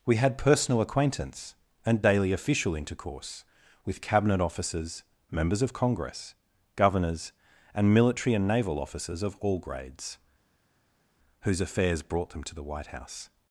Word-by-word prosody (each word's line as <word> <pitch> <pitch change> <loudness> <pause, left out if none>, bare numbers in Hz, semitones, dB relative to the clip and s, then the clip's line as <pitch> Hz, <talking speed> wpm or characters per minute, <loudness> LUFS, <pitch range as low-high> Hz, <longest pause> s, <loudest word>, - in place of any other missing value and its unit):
We 120 - +4
had 130 +2 +2
personal 145 -4 +5
acquaintance 135 - -1 0.3
and 115 -1 +3
daily 100 -2 +5
official 95 - +1
intercourse 75 -2 -9 0.4
with - - -6
Cabinet 105 -2 +3
Officers, 80 -1 -4 0.3
Members 85 +7 0
of 130 -2 +1
Congress, 125 -2 -3 0.4
Governors, 95 -5 +2 0.4
and 105 0 +5
Military 120 +2 +5
and 100 -3 +2
Naval 110 -9 +1
Officers 85 +5 -7
of 100 -1 -3
all 100 -3 0
grades, 65 -4 -10 1.2
whose - - 0
affairs 85 -4 0
brought 85 +2 -4
them - - -11
to - - -10
the 75 - -11
White 75 0 -9
House. - - -12
100 Hz, 140 wpm, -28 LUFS, 85-115 Hz, 1.2 s, personal